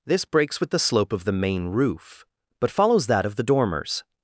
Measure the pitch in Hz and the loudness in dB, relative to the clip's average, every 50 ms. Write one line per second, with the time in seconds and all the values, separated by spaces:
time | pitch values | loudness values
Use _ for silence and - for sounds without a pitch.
0 | _ 131 170 190 - _ - 156 147 143 - - 180 - - - - - 117 107 | _ -2 -2 -2 -2 _ 2 2 2 2 -2 -6 -4 -2 -2 -2 -2 2 2 2
1 | 101 - 113 95 87 104 98 95 95 95 95 92 87 87 92 113 143 107 87 - | 2 2 -2 -4 -2 -2 0 0 0 0 0 -2 -4 -2 -2 0 0 0 -2 -6
2 | - - - - - _ _ _ _ _ _ _ - 120 - - 202 220 240 202 | -12 -20 -20 -20 -20 _ _ _ _ _ _ _ -4 -2 2 2 2 4 4 2
3 | 127 104 120 98 92 104 101 131 120 117 139 139 123 101 82 73 - - - - | 2 2 0 0 0 -2 -4 -4 0 2 2 2 2 0 -2 -4 -6 -6 -10 -10
4 | - _ _ _ | -10 _ _ _